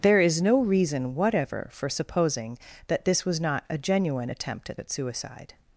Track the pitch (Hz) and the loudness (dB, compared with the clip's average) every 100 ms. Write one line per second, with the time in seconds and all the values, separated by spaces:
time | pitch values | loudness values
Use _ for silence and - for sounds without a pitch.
0 | 202 208 175 160 190 262 233 190 170 143 | 6 6 6 4 4 4 4 2 2 0
1 | 127 131 208 214 135 107 - - 139 - | -4 0 0 0 -2 -6 -10 -6 -6 -4
2 | 156 180 165 123 113 120 - - - 165 | -2 0 0 0 -8 -14 -18 -20 -4 -2
3 | - 180 185 160 160 139 - 156 143 196 | 0 0 0 -2 -2 -2 -4 -6 0 2
4 | 180 131 123 - - 113 - - - - | 2 -2 -4 -6 -8 -8 -10 -12 -8 -6
5 | 127 120 - 117 - - _ | -6 -6 -10 -14 -20 -20 _